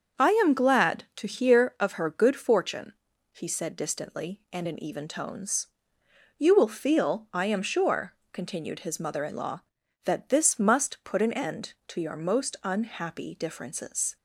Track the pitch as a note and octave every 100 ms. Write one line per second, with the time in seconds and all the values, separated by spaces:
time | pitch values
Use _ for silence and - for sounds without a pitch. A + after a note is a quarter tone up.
0 | _ - C#4+ A4 F#4 B3+ B3+ B3+ E3+ -
1 | - - G#3 - B3+ A#3+ B3 _ G3 -
2 | D#3+ - A#3 C4 - G#3 - - - _
3 | _ _ _ - E3+ - E3 E3+ D3+ -
4 | - D3+ D#3+ G3 _ F3+ E3+ D#3 D#3 D3
5 | D3+ - - - G3 - - _ _ _
6 | _ _ _ _ D4 G4+ A3 - C4 D#4
7 | D3+ G3 - F3+ G3 G3+ G3+ F4 F#4+ -
8 | - _ _ - F3 E3+ D#3 - E3+ -
9 | D#3+ D3 D3 - - - _ _ _ _
10 | - F3 _ C#4+ D#4 - G3+ B3 - -
11 | - F#3+ A3+ - D#3 - - _ - -
12 | D#3+ D3+ E3 A#3+ C4+ - G3 G3 A3+ -
13 | E3+ - D#3+ E3 D#3+ - B2 - - -
14 | - -